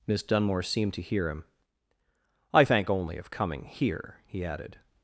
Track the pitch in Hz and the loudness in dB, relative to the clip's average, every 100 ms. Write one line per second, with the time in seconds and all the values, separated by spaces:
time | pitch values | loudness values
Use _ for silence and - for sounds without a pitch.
0 | - 104 - 107 104 92 90 117 104 - | -2 -2 2 2 2 0 -2 -2 -2 -2
1 | 90 104 82 76 - _ _ _ _ _ | -2 -2 -2 -4 -12 _ _ _ _ _
2 | _ _ _ _ _ 160 139 113 95 95 | _ _ _ _ _ 6 6 4 4 0
3 | 85 80 - - 98 71 - - 127 82 | -2 -8 -12 -4 -2 -2 -10 -2 -2 -2
4 | - - _ 98 87 76 - - _ _ | -10 -18 _ -8 -6 -6 -10 -16 _ _